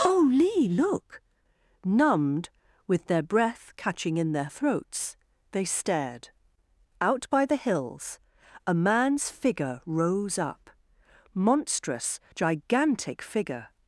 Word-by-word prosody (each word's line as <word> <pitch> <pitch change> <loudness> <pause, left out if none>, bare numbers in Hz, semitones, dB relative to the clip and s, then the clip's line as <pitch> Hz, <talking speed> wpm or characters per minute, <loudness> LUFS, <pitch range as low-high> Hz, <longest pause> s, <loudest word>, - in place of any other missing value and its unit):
"Oh, 365 -5 +6
Lee 325 - +4
look" 265 - -1 0.6
Numbed, 185 - +3 0.4
with 175 -3 0
their 170 -3 +2
breath 225 +8 0
catching 175 -4 -3
in 160 -2 0
their 145 -1 -2
throats, 275 - -3 0.4
they 195 -2 -1
stared. 150 - -2 0.7
Out 260 +1 +1
by 275 -1 +4
the 295 +1 +2
hills 180 - -4 0.5
a 180 - +2
man's 235 +11 +3
figure 145 - -2
rose 170 +4 0
up - - -5 0.7
monstrous, 250 +10 +1 0.2
gigantic 215 - 0
figure. 140 - -5
195 Hz, 110 wpm, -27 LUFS, 160-265 Hz, 0.7 s, Oh